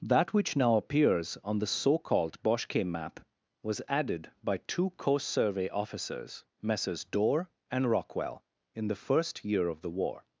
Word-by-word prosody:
That -, -, +3 dB
which 205 Hz, -6 st, +3 dB
now 120 Hz, -5 st, +5 dB
appears 125 Hz, -, +3 dB
on 105 Hz, +1 st, -1 dB
the 105 Hz, -, -1 dB
so 140 Hz, +9 st, +3 dB
called 80 Hz, -, 0 dB
Boschke 115 Hz, -1 st, +1 dB
map 85 Hz, -3 st, -5 dB, 0.4 s
was 110 Hz, -1 st, -3 dB
added 140 Hz, -, -1 dB
by -, -, 0 dB
two 180 Hz, +2 st, -1 dB
Coast 140 Hz, 0 st, +1 dB
Survey 95 Hz, -3 st, +1 dB
officers, 105 Hz, +1 st, -5 dB, 0.2 s
Messrs -, -, -1 dB
Dorr 145 Hz, -, +1 dB, 0.2 s
and 130 Hz, 0 st, +1 dB
Rockwell, 115 Hz, -, -1 dB, 0.3 s
in 110 Hz, -1 st, -3 dB
the 105 Hz, -, 0 dB
first 150 Hz, +9 st, 0 dB
year 100 Hz, -4 st, +2 dB
of 80 Hz, -2 st, -5 dB
the 85 Hz, -, -5 dB
war. 95 Hz, +2 st, -3 dB
110 Hz, 160 wpm, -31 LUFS, 95-140 Hz, 0.4 s, now